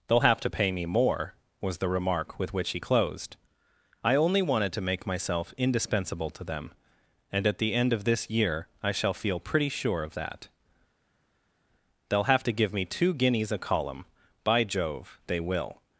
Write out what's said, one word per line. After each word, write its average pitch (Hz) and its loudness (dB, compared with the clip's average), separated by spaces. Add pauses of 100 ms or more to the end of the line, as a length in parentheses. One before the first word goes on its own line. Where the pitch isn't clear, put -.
'They'll 117 6
have 117 6
to - -2
pay 98 0
me 90 -2
more,' 87 2 (280)
was 92 -2
the 95 0
remark 90 -2
with 95 -2
which 92 -2
he - -6
closed. 98 -2 (680)
'I 123 4
only 180 2
wanted 110 2
to 92 -4
make 92 -4
myself 87 -4
indispensable 104 -2
to - -12
them, 76 -8 (600)
and 98 0
at 104 0
the 110 0
end 120 2
of 104 0
this 117 0
year 95 0 (160)
I 101 0
shall 98 0
feel 92 -2
pretty 147 0
sure 90 -2
of 80 -8
that. - -8 (1600)
They'll 101 2
have 131 4
to 117 0
give 104 0
me 98 0
two 180 0
guineas 123 2
a 104 -2
column; 71 -2 (380)
by 117 4
Jove! 82 -4
they 87 0
will. 85 -4 (160)